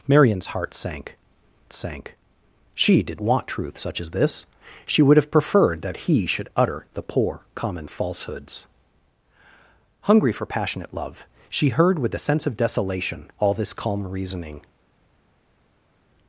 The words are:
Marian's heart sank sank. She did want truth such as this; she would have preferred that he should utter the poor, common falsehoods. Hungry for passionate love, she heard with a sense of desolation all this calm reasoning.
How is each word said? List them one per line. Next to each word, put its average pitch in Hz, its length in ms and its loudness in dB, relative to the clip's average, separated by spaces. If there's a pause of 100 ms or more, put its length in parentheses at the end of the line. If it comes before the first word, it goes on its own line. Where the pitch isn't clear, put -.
Marian's 131 400 6
heart - 260 -6
sank - 440 -8 (540)
sank. - 440 -10 (580)
She 180 280 4
did 82 180 -8
want 117 280 0
truth 76 300 -8
such - 220 -4
as 82 100 -8
this; 110 360 0 (400)
she - 160 2
would 143 140 8
have 143 140 2
preferred 135 520 2
that - 260 -6
he 120 180 4
should - 300 -6
utter 87 380 0
the 85 80 -6
poor, 95 520 -2
common 90 340 -6
falsehoods. 80 760 -6 (1400)
Hungry 190 300 6
for - 140 -6
passionate 101 460 -6
love, 76 340 -10 (220)
she - 220 0
heard 170 280 2
with 120 160 -2
a - 40 -4
sense - 280 0
of 123 100 -4
desolation 95 840 -2
all 98 160 2
this 104 180 -2
calm 101 340 -4
reasoning. 90 560 -8 (1700)